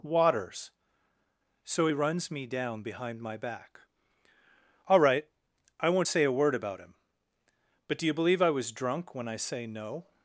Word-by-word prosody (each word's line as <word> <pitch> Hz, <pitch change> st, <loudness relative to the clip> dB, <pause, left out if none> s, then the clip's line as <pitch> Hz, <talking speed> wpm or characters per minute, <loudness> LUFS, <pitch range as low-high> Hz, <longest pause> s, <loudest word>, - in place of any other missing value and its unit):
"Waters! 165 Hz, +1 st, +1 dB, 0.9 s
So 165 Hz, -2 st, +1 dB
he 160 Hz, -, +3 dB
runs 155 Hz, +4 st, -1 dB
me 140 Hz, -4 st, -7 dB
down 120 Hz, -3 st, -5 dB
behind 115 Hz, -1 st, -9 dB
my 110 Hz, -1 st, -8 dB
back. -, -, -10 dB, 1.1 s
All 190 Hz, -2 st, +8 dB
right, 145 Hz, +1 st, +5 dB, 0.5 s
I 160 Hz, -, +3 dB
won't 180 Hz, 0 st, +3 dB
say 165 Hz, -5 st, +4 dB
a 140 Hz, -, +3 dB
word 145 Hz, +2 st, +3 dB
about 100 Hz, -6 st, -5 dB
him. 90 Hz, +1 st, -21 dB, 0.9 s
But -, -, -2 dB
do 165 Hz, -, -3 dB
you 155 Hz, -, +3 dB
believe 175 Hz, +3 st, +3 dB
I 175 Hz, -, +7 dB
was 125 Hz, -6 st, -2 dB
drunk 130 Hz, +8 st, -5 dB
when 120 Hz, -3 st, -7 dB
I 110 Hz, -, -6 dB
say 115 Hz, +2 st, -5 dB
no?" 110 Hz, -, -10 dB
140 Hz, 170 wpm, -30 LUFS, 115-165 Hz, 1.1 s, All